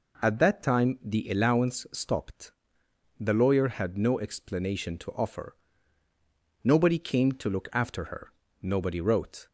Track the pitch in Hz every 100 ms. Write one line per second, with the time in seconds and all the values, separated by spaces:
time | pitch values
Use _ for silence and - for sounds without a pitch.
0 | _ - 113 110 175 208 - 123 123 127
1 | 107 107 - 98 113 120 123 - - -
2 | - 95 - - - _ _ _ _ _
3 | _ _ 110 107 127 139 135 - 92 98
4 | 113 127 104 - - 92 92 98 - 85
5 | - - 110 - - _ _ _ _ _
6 | _ _ _ _ _ _ - 156 175 170
7 | - 127 135 131 107 95 - 123 117 -
8 | 80 - - _ _ _ 95 98 90 85
9 | 90 107 - - -